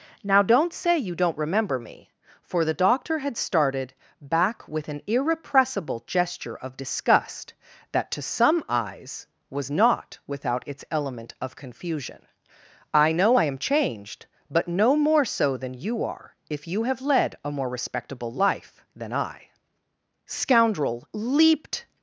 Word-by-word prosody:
Now 200 0 +6
don't 260 - +4
say 345 -1 +2
you 190 - -3
don't 170 -3 +1
remember 160 +1 0
me," 120 -3 -14 0.3
for 170 -2 -1
the 160 - +1
doctor 245 - +2
had 280 -4 -4
started 135 - 0 0.3
back 165 +9 0
with 155 0 -5
an 145 -1 -6
irrepressible 260 - +1
gesture 175 -1 -2
of 130 0 -10
disgust 135 -1 +1 0.4
that - - -1
to - - -3
some 260 - +3
eyes 115 -6 -4 0.2
was 140 -1 -5
not 220 +11 +2
without 135 -3 -3
its 140 -1 -9
element 135 -7 -4
of 130 0 -6
confusion, 145 +3 -7 0.7
"I 150 +1 +6
know 195 +9 +4
I 255 - +5
am 140 -3 -2
changed, 135 - -1 0.2
but 165 +4 +1
no 210 +10 +4
more 300 -1 +4
so 140 - 0
than 130 0 -7
you 205 - -3
are, - - -7
if 150 +1 -6
you 200 +7 -1
have 260 0 -1
led 275 -1 +2
a 145 - -4
more 135 -3 -3
respectable 125 0 -5
life 195 +11 -1
than - - -9
I". - - -4 0.8
"Scoundrel!" 215 - +2
leaped 290 +8 +2
170 Hz, 145 wpm, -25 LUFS, -, 0.8 s, Now